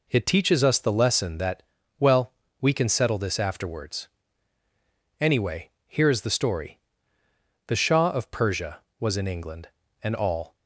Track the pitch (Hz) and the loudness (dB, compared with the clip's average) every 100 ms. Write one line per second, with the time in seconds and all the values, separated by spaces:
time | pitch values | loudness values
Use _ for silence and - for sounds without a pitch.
0 | _ 123 - 190 185 156 135 - - 104 | _ -2 2 0 2 2 4 2 0 2
1 | 123 - 90 80 92 92 _ _ _ _ | 2 2 -4 -4 -4 -6 _ _ _ _
2 | 139 127 123 _ _ _ 139 131 117 - | 4 4 2 _ _ _ -2 0 0 2
3 | 120 104 95 - 98 - 90 82 73 - | 0 0 -4 -2 -4 -4 -8 -8 -12 -14
4 | - _ _ _ _ _ _ _ _ _ | -16 _ _ _ _ _ _ _ _ _
5 | _ _ 156 135 95 80 - _ _ - | _ _ 0 2 0 -6 -12 _ _ 2
6 | 151 120 113 - 127 87 69 - _ _ | 2 2 -2 -2 -2 -2 -8 -16 _ _
7 | _ _ _ _ _ _ - 117 - 160 | _ _ _ _ _ _ -4 -2 2 2
8 | 170 131 - - 113 92 82 78 _ _ | 2 -2 -8 -2 -2 -2 -8 -12 _ _
9 | 113 98 98 87 80 82 82 _ _ _ | -2 -2 -4 -6 -8 -12 -16 _ _ _
10 | 110 110 101 82 82 _ | -6 -2 -2 -2 -6 _